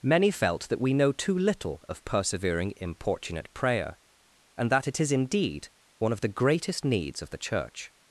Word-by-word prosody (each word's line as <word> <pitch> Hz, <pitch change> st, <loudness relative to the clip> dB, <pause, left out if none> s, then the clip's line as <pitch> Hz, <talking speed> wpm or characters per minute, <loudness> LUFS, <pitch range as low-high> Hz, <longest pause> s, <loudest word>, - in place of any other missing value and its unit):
Many 170 Hz, +9 st, +6 dB
felt 185 Hz, -, 0 dB
that -, -, -1 dB
we 130 Hz, +1 st, +3 dB
know 140 Hz, 0 st, +6 dB
too 185 Hz, +7 st, -1 dB
little 195 Hz, +2 st, -1 dB
of -, -, -10 dB
persevering 95 Hz, -1 st, 0 dB
importunate 85 Hz, -3 st, -5 dB
prayer, -, -, -1 dB, 0.6 s
and 120 Hz, -1 st, 0 dB
that 135 Hz, +2 st, +4 dB
it 140 Hz, -, -2 dB
is 155 Hz, -2 st, +2 dB
indeed 130 Hz, -, 0 dB, 0.3 s
one 110 Hz, 0 st, +2 dB
of 110 Hz, -3 st, -3 dB
the 105 Hz, -4 st, -2 dB
greatest 160 Hz, +8 st, +2 dB
needs 100 Hz, -, -1 dB
of -, -, -11 dB
the -, -, -10 dB
Church. -, -, -5 dB
130 Hz, 180 wpm, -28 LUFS, 100-155 Hz, 0.6 s, Many